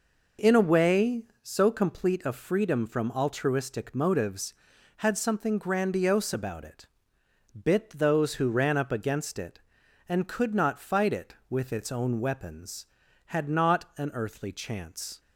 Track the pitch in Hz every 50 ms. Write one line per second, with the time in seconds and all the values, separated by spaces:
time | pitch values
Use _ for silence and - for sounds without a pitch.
0 | _ _ _ _ _ _ _ - - 220 240 233 202 156 165 165 165 175 185 190
1 | 220 240 247 233 220 _ _ _ _ - - - 196 226 226 - 202 160 - -
2 | - 180 185 180 - 135 123 - - - 180 196 214 175 147 120 113 107 - 127
3 | 110 120 113 131 139 147 - - - 139 127 135 131 - - 117 110 - - 127
4 | 147 180 190 147 110 104 95 95 - - - _ _ _ _ _ _ _ _ -
5 | - 220 208 - - 240 220 208 - 220 214 202 - 180 190 185 190 190 185 190
6 | 185 185 196 220 208 - - 110 98 98 85 82 76 78 - - - _ _ _
7 | _ _ _ _ _ _ _ _ _ _ _ 110 - 151 180 214 214 - - 143
8 | 151 147 151 156 151 143 - - 139 123 113 123 135 147 151 143 135 127 131 110
9 | 98 139 139 147 147 - - - 87 87 _ - _ _ _ _ _ _ _ _
10 | _ - 175 180 185 - - - 240 233 208 208 165 143 - - - - 190 196
11 | 208 202 135 92 - _ - _ _ _ 123 131 131 131 117 110 - - 131 120
12 | 123 127 120 113 113 135 135 131 - 85 78 78 87 - - - - _ _ _
13 | _ _ _ _ _ _ - 165 147 143 151 160 165 165 175 170 - _ _ -
14 | 143 147 - 127 110 104 - - - 101 95 - - - 117 98 85 82 - -
15 | - - - - _ _ _